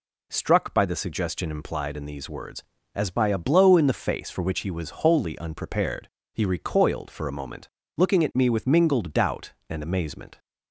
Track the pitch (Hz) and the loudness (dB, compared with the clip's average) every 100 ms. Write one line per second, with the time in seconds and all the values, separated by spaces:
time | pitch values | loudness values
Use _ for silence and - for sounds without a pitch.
0 | _ _ _ - - 170 - - 98 85 | _ _ _ -8 2 2 2 0 0 -2
1 | 90 80 85 - 82 76 - 80 73 71 | -4 -4 -4 -4 -6 -6 -6 -6 -4 -6
2 | 71 73 67 73 50 53 _ _ _ - | -8 -8 -8 -10 -10 -14 _ _ _ -6
3 | 101 120 107 98 104 170 190 180 147 - | -4 0 0 0 2 4 6 6 4 0
4 | - 55 - - 87 92 98 82 80 - | -4 -4 -6 -2 -2 -2 -4 -6 -8 0
5 | 160 165 90 - 80 78 - 104 82 52 | 2 4 0 -4 -8 -6 -4 -2 -2 -4
6 | - _ _ - 101 92 - 196 151 64 | -12 _ _ -2 0 0 0 2 2 0
7 | 50 - 73 71 65 53 50 _ _ - | -8 -6 -6 -4 -8 -10 -16 _ _ 0
8 | 180 185 156 127 127 113 - 165 165 135 | 2 4 2 2 2 2 4 4 4 2
9 | 85 120 92 64 - _ _ 78 76 92 | 0 0 0 -2 -12 _ _ -6 -2 -2
10 | 80 - 50 - _ _ _ | -2 -6 -16 -20 _ _ _